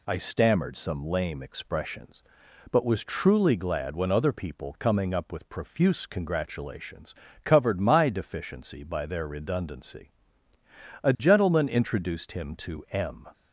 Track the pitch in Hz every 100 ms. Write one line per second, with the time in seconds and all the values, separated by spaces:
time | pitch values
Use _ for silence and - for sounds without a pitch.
0 | - 90 - - 117 101 67 65 - 73
1 | 76 90 90 71 67 - - 80 - -
2 | - - _ _ - - - 123 117 110
3 | - - 185 214 185 107 90 78 67 78
4 | 92 101 143 - 87 - 71 - 120 104
5 | 95 90 - 87 - - - - 185 -
6 | - 98 80 82 78 - 71 - - -
7 | 85 - - - - 156 123 92 101 156
8 | 151 95 - 82 - 64 - 73 76 80
9 | 78 87 78 73 78 92 82 67 - -
10 | - _ _ _ _ _ _ - - -
11 | 143 127 131 202 196 160 143 120 120 110
12 | 87 82 - 90 71 - - 98 - 98
13 | 82 - - _ _